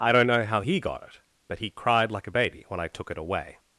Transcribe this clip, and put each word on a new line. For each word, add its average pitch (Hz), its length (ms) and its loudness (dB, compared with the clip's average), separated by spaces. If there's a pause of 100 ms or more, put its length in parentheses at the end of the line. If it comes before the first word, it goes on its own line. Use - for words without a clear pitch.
I 117 80 4
don't 123 140 6
know 120 200 2
how 107 160 0
he 175 200 0
got - 240 -6
it, - 160 -20 (260)
but 87 140 -8
he 107 100 -8
cried 117 400 2
like 101 160 -6
a 92 60 -12
baby 120 380 -2
when 92 140 -6
I 82 80 -4
took - 220 -12
it 87 60 -6
away." 80 420 -6 (200)